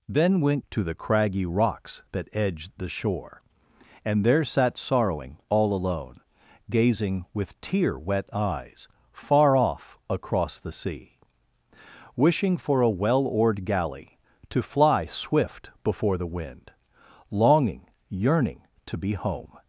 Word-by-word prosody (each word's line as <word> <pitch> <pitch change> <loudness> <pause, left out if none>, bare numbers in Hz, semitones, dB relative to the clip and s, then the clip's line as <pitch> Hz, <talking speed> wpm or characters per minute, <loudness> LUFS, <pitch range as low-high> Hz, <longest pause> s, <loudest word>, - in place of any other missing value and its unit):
Then 175 +5 +3
went 145 -2 +1
To 105 - -1
the 80 -2 -4
craggy 105 -2 +1
rocks 100 +5 -1
that - - -5
edged 95 -5 -3
the 90 -2 -7
shore - - -5 0.7
and 105 -1 +2
there 140 +8 +5
sat 125 -1 +1
sorrowing 85 - -1
all 105 0 +3
alone, 90 -9 -3 0.5
gazing 110 -6 +1
with 100 -4 -6
tear 190 -1 0
wet 100 +4 -3
eyes 105 -2 -4 0.2
far 145 - +5
off 125 - 0
across - - -2
the - - -10
sea, - - -8 1.0
wishing 170 +6 +3
for 135 -4 +1
a 115 - +5
well 110 +7 +2
oared 110 -5 +1
galley 85 -9 -3 0.3
to - - +1
fly 145 - +3
swift - - -2
before 100 -4 0
the 90 - -4
wind, 85 -1 -10 0.6
longing, 120 - +4 0.2
yearning 125 - +1 0.2
to - - -7
be 100 +2 -2
home. 90 -6 -6
105 Hz, 130 wpm, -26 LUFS, 95-130 Hz, 1.0 s, there